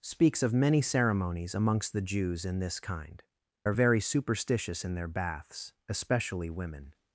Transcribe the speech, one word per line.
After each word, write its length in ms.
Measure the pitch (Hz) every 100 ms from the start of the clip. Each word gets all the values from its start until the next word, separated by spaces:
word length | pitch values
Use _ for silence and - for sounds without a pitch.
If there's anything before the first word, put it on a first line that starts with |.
speaks 420 | - - 160 -
of 100 | 123
many 280 | 123 139 151
ceremonies 720 | - 131 117 101 87 87 87
amongst 380 | 98 107 110 -
the 80 | 104
Jews 420 | 95 98 90 85
in 160 | 92 92
this 220 | 90 -
kind; 420 | - 85 76 - _ _ _ _
are 100 | 104
very 300 | 104 123 113
superstitious 840 | - 147 131 110 - 120 - 85
in 120 | 92 90
their 100 | 87
baths, 680 | 90 87 78 - - - _ -
especially 640 | 104 - 123 - 90 85
women. 460 | 85 87 76 69 - _